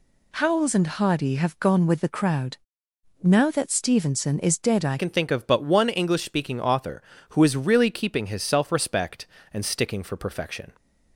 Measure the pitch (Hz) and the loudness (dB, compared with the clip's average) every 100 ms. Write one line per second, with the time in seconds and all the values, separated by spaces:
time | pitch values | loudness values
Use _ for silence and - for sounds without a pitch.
0 | _ _ _ - 320 330 294 208 165 - | _ _ _ -2 0 2 2 2 0 0
1 | 202 165 135 135 170 - 196 190 170 165 | 0 2 0 0 -2 0 2 4 2 2
2 | 170 - 196 147 127 - _ _ _ _ | -2 -2 -2 -2 -4 -10 _ _ _ _
3 | _ _ 180 202 294 294 - - - 240 | _ _ 4 6 4 0 -4 -4 0 2
4 | 156 135 147 143 175 160 233 220 151 135 | 2 -2 -2 0 0 0 0 0 0 -2
5 | 180 175 160 131 - 117 143 190 233 185 | -2 -4 -2 -4 0 0 4 2 2 -2
6 | 175 170 - 147 139 123 127 131 - 65 | -2 -2 -2 -6 -4 -4 0 0 -2 -12
7 | _ - _ - 156 131 143 233 233 - | _ -20 _ 4 4 4 2 4 2 0
8 | 208 135 101 104 - 143 151 165 - 101 | -4 -4 -4 -6 0 0 0 -2 0 -2
9 | 90 - - - _ 104 98 - 117 101 | -4 -10 -20 -20 _ -8 -6 -4 -4 -4
10 | 92 92 98 - 82 - 82 _ _ _ | -8 -8 -8 -8 -10 -12 -14 _ _ _
11 | _ | _